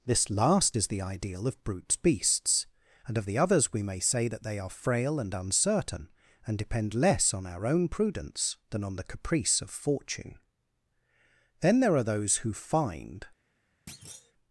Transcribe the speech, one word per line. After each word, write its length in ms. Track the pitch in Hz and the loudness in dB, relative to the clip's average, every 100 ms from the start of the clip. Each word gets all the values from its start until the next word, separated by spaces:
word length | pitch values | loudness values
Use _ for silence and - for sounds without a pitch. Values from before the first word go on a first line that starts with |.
This 260 | - - - | 2 0 2
last 460 | 104 123 190 - 113 | 2 4 6 4 0
is 120 | - | -2
the 140 | 101 | -4
ideal 440 | 95 95 104 90 120 | -6 -6 -6 -4 -4
of 160 | - | -4
brute 340 | - 90 - - | -8 -8 -4 2
beasts; 640 | 180 110 - - - - - _ _ _ - | 2 4 2 0 0 -2 -2 _ _ _ -4
and 100 | 110 | -4
of 80 | 101 | -2
the 120 | 104 | 0
others 340 | 185 185 - | 4 4 2
we 100 | 110 | -2
may 160 | 101 92 | -4 -2
say 300 | - 123 117 | 0 2 0
that 180 | - | -2
they 140 | 110 104 | -6 -6
are 120 | 92 | -8
frail 500 | - - 120 131 156 | -4 0 0 0 -2
and 140 | 104 | -4
uncertain, 800 | 92 95 - 196 208 - 85 76 _ _ _ - | -4 -2 2 2 2 -2 -8 -12 _ _ _ -6
and 120 | 107 | -4
depend 360 | 104 113 107 | -2 -2 0
less 380 | 113 180 135 - | 2 4 4 2
on 140 | 98 92 | 0 -8
our 200 | 87 110 | -4 0
own 220 | 165 175 | 2 0
prudence 720 | - 214 156 73 - - - _ | 0 -2 -2 -8 -6 -6 -6 _
than 140 | 107 | -6
on 120 | 101 95 | -4 -6
the 80 | |
caprice 580 | - - - 160 - - | -8 -12 -2 0 2 -2
of 80 | - | -2
fortune. 680 | - - 143 - - - - _ _ _ _ _ _ _ _ _ _ _ _ | -6 -2 -2 -4 -10 -10 -16 _ _ _ _ _ _ _ _ _ _ _ _
Then 200 | 160 247 | 4 6
there 160 | 247 147 | 6 4
are 80 | |
those 340 | 110 107 104 - | 2 0 0 0
who 140 | 113 | -2
find 760 | 101 - 160 135 76 55 92 - _ _ _ _ _ - - - - _ _ _ | -6 0 0 0 -4 -10 -14 -18 _ _ _ _ _ -20 -20 -20 -20 _ _ _